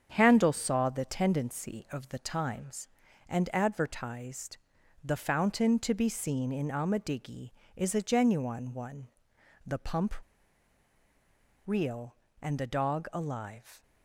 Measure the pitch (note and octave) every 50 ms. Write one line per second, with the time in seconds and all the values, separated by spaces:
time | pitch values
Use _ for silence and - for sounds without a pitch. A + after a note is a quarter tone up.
0 | _ _ - - A3 A#3 A#3+ A3+ F#3 D#3+ C#3+ - - - C3+ B2+ B2+ C3 C3 C3+
1 | C3 - - - F#3 F#3+ F#3 D3+ B2 B2 - - - - - A2 - _ - C#3
2 | C3 - - C3 _ - - E3 D#3 C3 G#2+ B2 C#3 C#3 - - - _ _ _
3 | _ _ - _ _ - - F3 F3+ - - F#3 G3+ G#3+ G#3 - D#3 - - -
4 | C3 A#2+ A#2 A#2+ B2 B2+ C3+ - - - - - _ _ _ _ _ _ _ -
5 | - C#3 D3 - - - C#3+ D3+ F3+ G3+ - - A3+ A3+ A#3 A3+ - - A3+ G3
6 | A3+ A3+ - - - D#3 C#3+ C3 B2+ B2+ C3+ C#3 C#3+ D3+ C3+ C#3+ D3+ F3+ G#3 G#3
7 | G3+ - C#3+ B2 - - B2+ B2 B2+ A#2+ - - - _ - - F#3 F#3 - G#3+
8 | G3 - A#3+ A#3+ B3 A#3+ G3+ D3+ B2+ A#2+ A#2 A#2 B2 B2 B2 B2+ B2 B2 C#3+ C#3+
9 | C3 - _ _ _ _ _ _ _ _ _ _ - C3 C3+ C3+ _ - - E3
10 | F#3 G#3+ - - - _ _ _ _ _ _ _ _ _ _ _ _ _ _ _
11 | _ _ _ _ _ _ _ _ _ _ _ _ _ F#3 G#3 G#3 E3 B2+ A#2 A#2+
12 | A#2+ B2 _ _ _ _ _ - - D3+ D3 C3 C3+ B2 - C#3 C3+ C#3 D3 D#3
13 | D#3+ - - E3+ E3 D3+ C3 A2+ A2 G2+ G#2+ A2+ _ - - - _ _ _ _